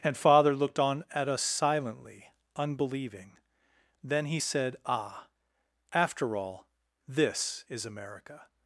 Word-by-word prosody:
And 150 Hz, -4 st, 0 dB
father 150 Hz, -2 st, +8 dB
looked 145 Hz, +2 st, -1 dB
on 140 Hz, +2 st, +2 dB
at 140 Hz, -1 st, -2 dB
us 135 Hz, -2 st, 0 dB
silently 145 Hz, -7 st, -1 dB, 0.2 s
unbelieving; 135 Hz, -10 st, -5 dB, 0.7 s
then 145 Hz, +2 st, 0 dB
he 155 Hz, +2 st, -2 dB
said, 135 Hz, -3 st, -1 dB
"Ah! -, -, -4 dB, 0.7 s
After 105 Hz, -, +1 dB
all 95 Hz, -1 st, -8 dB, 0.4 s
this -, -, 0 dB
is 115 Hz, -2 st, -7 dB
America." 105 Hz, -2 st, -14 dB
135 Hz, 120 wpm, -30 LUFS, 110-145 Hz, 0.7 s, father